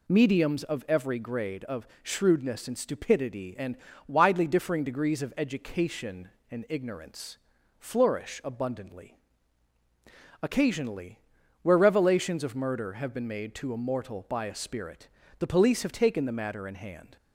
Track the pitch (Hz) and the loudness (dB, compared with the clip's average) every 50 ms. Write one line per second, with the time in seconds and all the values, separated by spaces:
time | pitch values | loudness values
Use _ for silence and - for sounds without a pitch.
0 | _ - 175 214 240 202 196 175 156 147 147 139 147 - 156 131 - - 156 151 | _ 4 6 6 8 8 6 4 4 2 0 -4 -4 -4 -4 -6 0 0 0 0
1 | 131 135 127 120 110 113 123 120 107 98 95 95 - - 135 120 113 _ - _ | 2 -2 -4 -4 -4 -4 -4 -2 -2 -4 -6 -8 -8 -6 -8 -8 -8 _ -20 _
2 | _ - - - 196 190 170 147 127 131 113 - - - 123 - - - 143 - | _ -8 -4 2 6 6 6 6 2 -4 -4 -4 -6 -8 -8 -8 -8 -8 -10 -8
3 | - - 226 139 135 117 95 101 95 92 90 - 135 127 120 - - - - - | 2 2 2 2 2 -4 -4 -8 -10 -10 -8 -8 -8 -8 -8 -10 -14 -20 -20 -20
4 | _ - 131 151 170 196 190 175 170 151 160 180 - - 175 160 143 135 123 135 | _ -2 4 6 6 6 6 2 0 2 2 0 0 0 -2 -2 -2 -4 -2 -2
5 | 151 151 156 123 139 123 - - 156 131 139 131 - - - 180 175 160 - - | 0 0 0 -2 -4 -8 -4 -6 -6 -6 -6 -10 -10 -6 -2 -2 -2 -2 -4 -8
6 | - 107 92 92 90 92 _ _ _ _ 123 117 113 _ 160 143 127 120 104 82 | -8 -10 -10 -10 -14 -18 _ _ _ _ -12 -12 -8 _ -6 -6 -6 -8 -10 -10
7 | 78 - - - - - - _ _ _ _ _ _ _ _ _ - - - 226 | -14 -16 -16 -16 -16 -16 -18 _ _ _ _ _ _ _ _ _ -18 -4 2 4
8 | 254 214 131 87 - - - - - 143 123 120 131 127 120 107 98 95 95 90 | 4 4 4 0 -6 -10 -14 -10 -10 -10 -6 -4 -4 -4 -4 -8 -12 -16 -16 -18
9 | - - _ _ _ _ _ _ _ _ _ _ _ _ _ _ _ _ _ _ | -20 -20 _ _ _ _ _ _ _ _ _ _ _ _ _ _ _ _ _ _
10 | _ - - - - - - _ - - - 247 285 254 190 160 135 117 101 95 | _ -20 -20 -20 -20 -20 -12 _ -8 -2 2 2 4 4 2 -2 -6 -6 -6 -8
11 | 90 92 104 _ _ _ _ _ _ _ _ _ _ 160 180 170 190 208 190 208 | -10 -12 -16 _ _ _ _ _ _ _ _ _ _ 6 6 8 8 8 8 6
12 | 180 180 185 180 - - 175 156 143 135 113 131 131 131 131 117 110 95 98 117 | 6 6 4 4 2 -2 -4 -2 -4 -4 -4 -4 -4 -2 -4 -4 -6 -8 -6 -6
13 | 139 131 117 127 120 117 107 104 107 110 - - - 131 117 113 120 127 131 131 | -8 -6 -6 -6 -6 -6 -6 -6 -6 -8 -8 -8 -6 -6 -4 -4 -4 -2 -4 -4
14 | 117 - 113 95 90 _ 123 117 110 104 95 - - - - 113 92 82 78 _ | -4 -8 -10 -12 -8 _ -6 -4 -4 -6 -6 -8 -10 -8 -8 -8 -8 -8 -12 _
15 | - _ _ _ _ - - _ 180 - 160 175 202 247 233 - - 175 - - | -20 _ _ _ _ -20 -8 _ -4 2 4 6 6 6 4 0 -4 -8 0 2
16 | 233 226 - 165 139 127 117 113 107 107 104 107 98 98 98 95 113 101 90 80 | 2 2 2 0 -2 -2 -2 -4 -4 -6 -6 -6 -8 -10 -10 -10 -12 -12 -12 -14
17 | 80 - - _ _ _ | -18 -20 -20 _ _ _